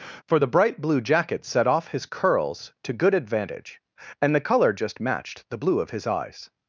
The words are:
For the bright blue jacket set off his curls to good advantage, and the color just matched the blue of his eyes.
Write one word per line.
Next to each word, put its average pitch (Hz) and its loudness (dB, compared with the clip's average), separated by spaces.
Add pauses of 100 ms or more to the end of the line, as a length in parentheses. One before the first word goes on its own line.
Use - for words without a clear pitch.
(260)
For 165 4
the 139 4
bright 185 2
blue 147 0
jacket 156 0
set 120 2
off 151 0
his - -6
curls 90 -2 (120)
to 131 -6
good 175 2
advantage, 110 -4 (400)
and 147 2
the 147 4
color 175 2
just 104 -6
matched 113 -6
the 113 -8
blue 143 0
of - -6
his 113 -6
eyes. 82 -6 (180)